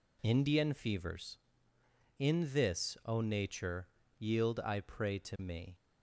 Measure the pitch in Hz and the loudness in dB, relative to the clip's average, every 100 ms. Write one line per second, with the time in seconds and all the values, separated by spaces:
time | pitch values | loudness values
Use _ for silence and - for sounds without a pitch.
0 | _ _ 110 123 143 151 151 139 117 101 | _ _ 4 4 6 4 2 0 -2 -2
1 | 85 85 - - _ _ _ _ _ _ | -2 -8 -10 -16 _ _ _ _ _ _
2 | _ _ 139 170 156 135 110 - - - | _ _ 2 2 2 2 2 0 -6 -6
3 | - 113 110 104 98 - 92 87 92 _ | -2 0 2 0 0 -2 -4 -4 -8 _
4 | _ _ 107 113 113 117 110 104 - - | _ _ 0 2 2 0 -2 -4 -6 -4
5 | 107 98 - 110 92 85 92 90 _ _ | -2 -2 -6 -8 -6 -8 -10 -16 _ _